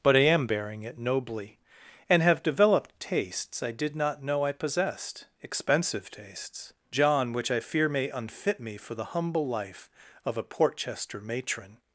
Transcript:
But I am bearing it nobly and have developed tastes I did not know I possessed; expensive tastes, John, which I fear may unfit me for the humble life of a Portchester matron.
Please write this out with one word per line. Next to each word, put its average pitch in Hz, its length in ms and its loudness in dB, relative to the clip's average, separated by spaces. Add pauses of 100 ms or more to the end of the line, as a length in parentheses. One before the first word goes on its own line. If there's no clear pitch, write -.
But 139 120 6
I 135 60 8
am 151 260 4
bearing 107 360 -2
it 120 160 -10
nobly 117 640 -4 (480)
and 175 140 6
have 165 200 4
developed 185 580 4
tastes - 640 -4
I 123 100 -4
did 143 240 -4
not 147 280 -2
know 143 220 0
I 143 60 0
possessed; - 760 -4 (140)
expensive - 680 0
tastes, - 640 -14 (180)
John, 135 420 2
which 120 180 -2
I 120 80 2
fear 156 300 0
may 139 200 0
unfit 135 520 -4
me 110 180 -10
for - 160 -12
the 107 120 -4
humble 165 420 -2
life 104 420 -6 (340)
of 117 140 -2
a 110 60 -2
Portchester - 760 -2
matron. 113 580 -6 (160)